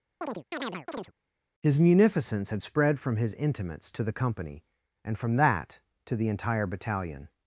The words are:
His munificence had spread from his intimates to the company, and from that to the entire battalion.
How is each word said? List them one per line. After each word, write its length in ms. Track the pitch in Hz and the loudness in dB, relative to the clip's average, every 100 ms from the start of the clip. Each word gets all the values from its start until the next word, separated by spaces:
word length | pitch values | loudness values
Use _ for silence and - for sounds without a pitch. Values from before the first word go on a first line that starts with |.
| _ _ 294 190 - 320 269 196 143 277 - _ _ _ _ _ | _ _ -6 -6 -6 -4 -4 -4 -6 -8 -8 _ _ _ _ _
His 200 | 156 143 | 0 4
munificence 720 | 170 180 214 180 - 107 98 | 6 8 6 4 -2 -4 -2
had 140 | 107 | -6
spread 380 | - - 147 147 | -2 2 2 2
from 180 | 135 110 | -2 0
his 180 | 113 | -2
intimates 560 | - 151 135 90 78 - | 0 -2 -2 -6 -8 -10
to 120 | - | -4
the 100 | 110 | -4
company, 520 | - 127 107 78 71 _ _ _ _ | -2 -2 -2 -8 -12 _ _ _ _
and 120 | 104 113 | -8 -4
from 180 | 117 | 0
that 460 | 120 147 92 - - _ _ | 4 4 4 -4 -18 _ _
to 100 | - | -4
the 140 | 113 110 | -2 0
entire 360 | 101 117 113 | 0 0 0
battalion. 640 | 101 92 - 98 87 71 71 _ | -2 -2 -4 -4 -4 -8 -14 _